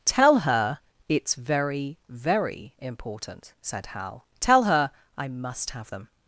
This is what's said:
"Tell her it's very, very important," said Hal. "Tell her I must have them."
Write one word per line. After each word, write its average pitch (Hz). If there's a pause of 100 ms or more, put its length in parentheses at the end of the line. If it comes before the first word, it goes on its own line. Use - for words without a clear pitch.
"Tell 277
her 123 (300)
it's -
very, 143 (120)
very 139
important," 113
said -
Hal. 95 (140)
"Tell 254
her 151 (260)
I 139
must 127
have 113
them." 101 (180)